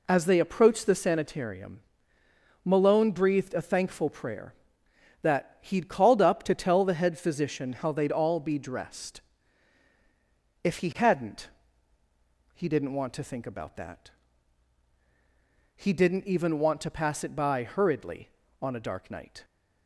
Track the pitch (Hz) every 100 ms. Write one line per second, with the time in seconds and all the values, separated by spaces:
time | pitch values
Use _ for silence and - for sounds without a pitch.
0 | - 180 165 180 156 - 226 226 - 185
1 | 190 165 151 151 117 92 98 92 _ _
2 | _ _ _ _ _ _ 180 190 196 208
3 | 220 175 190 196 - 170 - 185 185 -
4 | 151 - 131 101 90 _ _ _ _ _
5 | _ _ 160 139 - _ - 190 160 -
6 | 202 240 175 190 - 185 190 180 190 160
7 | 180 165 175 143 139 - 131 120 160 147
8 | 147 147 160 170 147 147 123 123 82 -
9 | - - _ _ _ _ _ _ _ _
10 | _ _ _ _ _ _ 180 - 175 -
11 | 233 160 110 - - _ _ _ _ _
12 | _ _ _ _ _ _ 175 151 135 139
13 | 131 - 139 127 117 95 78 - 85 90
14 | - _ _ _ _ _ _ _ _ _
15 | _ _ _ _ _ _ _ _ 202 151
16 | 180 190 196 180 170 156 156 151 160 -
17 | 156 143 - 135 143 131 120 - 202 127
18 | 87 82 - _ _ _ 135 123 117 92
19 | _ 90 - - - _ _ _